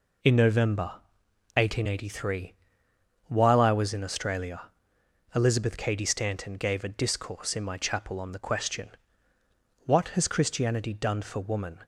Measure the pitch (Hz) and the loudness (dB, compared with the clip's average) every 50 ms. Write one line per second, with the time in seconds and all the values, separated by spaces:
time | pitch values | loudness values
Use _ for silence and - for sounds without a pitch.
0 | _ _ _ _ _ 139 123 120 117 113 107 117 117 110 104 98 90 - - - | _ _ _ _ _ 4 6 8 6 6 6 4 2 2 0 -2 -4 -6 -8 -16
1 | _ _ _ _ _ _ _ _ _ _ _ 120 113 107 - - 107 104 101 98 | _ _ _ _ _ _ _ _ _ _ _ 2 2 2 0 -2 -2 -2 -2 -4
2 | 104 101 - - - 104 95 92 92 - _ _ _ _ _ _ _ _ _ _ | -6 -8 -10 -6 -4 -4 -2 -4 -6 -10 _ _ _ _ _ _ _ _ _ _
3 | _ _ _ _ _ _ 113 110 113 117 120 120 117 110 107 107 107 98 110 101 | _ _ _ _ _ _ 2 4 6 6 8 8 6 6 4 2 0 -2 -4 -6
4 | 98 92 - - - 104 95 92 90 87 87 - - - _ _ _ _ _ _ | -6 -8 -8 -6 -4 -4 -4 -4 -6 -8 -10 -12 -14 -20 _ _ _ _ _ _
5 | _ _ _ _ _ _ - 120 120 127 113 113 110 117 - - - 117 107 98 | _ _ _ _ _ _ 0 4 4 4 4 2 0 -2 -4 -4 -4 -4 -2 -2
6 | 104 - - - 117 104 98 - - 104 98 92 - 101 98 95 - 98 98 - | -2 -2 -2 -2 -2 -4 -4 -6 -8 -10 -8 -4 -2 -2 0 -2 -4 -8 -2 -2
7 | 123 117 - - - - 92 - - - - 110 104 98 92 95 - - - 101 | -2 -2 -2 -4 -6 -12 -12 -8 -6 -6 -4 -4 -4 -6 -6 -4 -4 -2 -2 -4
8 | - - 98 95 92 92 90 95 - - 113 107 - - - - - - - _ | -4 -6 -8 -8 -8 -8 -10 -10 -4 -2 -2 -2 -2 -4 -6 -6 -10 -12 -18 _
9 | _ _ _ _ _ _ _ _ _ _ _ _ _ _ _ _ _ - 135 170 | _ _ _ _ _ _ _ _ _ _ _ _ _ _ _ _ _ 2 2 2
10 | 180 - - 185 160 - - - 151 - - - 127 117 117 113 107 117 107 104 | 2 0 -2 0 0 0 2 0 0 0 0 0 0 0 0 -2 -4 -6 -6 -2
11 | - 107 104 104 98 - - 104 92 104 110 104 101 87 82 - - | -2 0 0 -2 -4 -4 -6 -6 -4 -2 -4 -4 -4 -6 -10 -14 -18